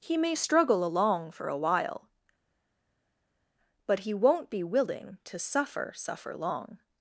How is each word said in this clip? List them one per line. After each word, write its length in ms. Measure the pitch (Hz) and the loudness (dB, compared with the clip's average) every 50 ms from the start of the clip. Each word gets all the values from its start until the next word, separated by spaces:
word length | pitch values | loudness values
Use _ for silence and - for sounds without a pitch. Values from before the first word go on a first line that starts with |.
He 160 | - - 330 | -2 0 0
may 160 | 330 320 330 | 0 2 0
struggle 520 | 320 - - - 302 330 330 262 220 180 180 | 0 -2 0 4 4 4 6 6 4 2 2
along 480 | 170 165 175 202 220 196 170 165 160 | 0 2 2 4 4 2 0 -2 -10
for 180 | - - - 156 | -12 -8 -6 -4
a 80 | 143 | -4
while; 520 | 143 156 160 180 175 - - - - - _ _ _ _ _ _ _ _ _ _ _ _ _ _ _ _ _ _ _ _ _ _ _ _ _ _ _ _ _ _ _ _ _ _ _ _ | -2 0 2 2 2 0 -2 -6 -10 -14 _ _ _ _ _ _ _ _ _ _ _ _ _ _ _ _ _ _ _ _ _ _ _ _ _ _ _ _ _ _ _ _ _ _ _ _
but 140 | - 202 190 | 0 0 0
he 140 | 190 214 208 | 0 -4 0
won't 360 | 196 208 262 330 339 285 _ | 4 6 4 4 4 -2 _
be 140 | 220 196 175 | -6 -6 -4
willing 560 | 170 190 269 262 - - - - - 202 - _ | 0 0 0 0 0 -4 -8 -10 -16 -18 -18 _
to 120 | - - | -14 -10
suffer 560 | - - - - 277 285 - - - - - - | -10 -10 -2 -2 -2 -2 -2 -4 -6 -6 -6 -8
suffer 400 | - - - - - - - - | -10 -10 -10 -10 -8 -10 -12 -10
long. 440 | - 156 180 165 123 - - - - _ _ _ _ | -6 -6 -6 -6 -6 -8 -12 -18 -20 _ _ _ _